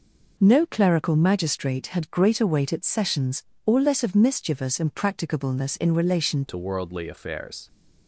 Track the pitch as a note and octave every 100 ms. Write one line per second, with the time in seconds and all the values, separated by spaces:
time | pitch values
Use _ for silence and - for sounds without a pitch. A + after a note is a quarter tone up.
0 | _ _ _ _ G3 C4 E4 - F#3+ E3
1 | - D#3 F3+ G3+ D#3 - C#3 C3 - F3+
2 | D#3 - G3 A3 G#3 D3+ C#3 E3 - -
3 | G3 C#3+ C3 C3 _ _ - B3 C#4+ C#4
4 | G#3+ G3+ A#3+ - - C#3 C3 - D#3 -
5 | G3+ - D#3+ C#3+ C3+ C3 C3+ - E3+ E3
6 | F3 F3 - C#3+ C3+ F2+ F#2 F#2+ F2+ F2+
7 | E2 - F2 D#2 - - - _ _ _